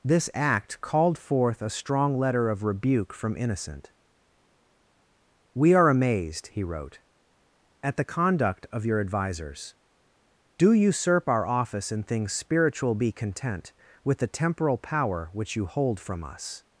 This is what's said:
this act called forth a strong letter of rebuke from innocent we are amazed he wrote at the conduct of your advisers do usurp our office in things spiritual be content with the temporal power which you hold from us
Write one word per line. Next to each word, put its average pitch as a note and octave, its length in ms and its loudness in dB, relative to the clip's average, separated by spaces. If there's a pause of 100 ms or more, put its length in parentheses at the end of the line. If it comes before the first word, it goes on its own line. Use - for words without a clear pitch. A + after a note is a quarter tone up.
this D#3+ 300 2
act B2+ 480 -2
called D#3+ 360 2
forth B2 440 0
a G#2+ 80 -4
strong C#3 480 0
letter B2 320 0
of G#2 140 -2
rebuke G#2+ 500 0
from A2 240 -4
innocent F2+ 540 -6 (1600)
we D#3 200 6
are F3+ 160 8
amazed A#2 580 2
he - 160 -6
wrote D#2 380 -8 (840)
at C#3 140 -4
the C#3+ 80 0
conduct E3+ 680 0
of A2 140 -6
your A2 140 0
advisers F#2 760 -6 (840)
do G3 160 6
usurp F#3 540 4
our A2+ 180 2
office A#2+ 460 -2
in G#2+ 120 -4
things A2 300 -2
spiritual D3+ 600 0
be A2+ 160 0
content G#2 640 -8 (300)
with C#3 160 0
the B2 80 0
temporal D#3 500 0
power G2 560 -4
which G#2+ 220 -6
you G#2 100 0
hold B2 340 -2
from F2 240 -8
us - 400 -14 (180)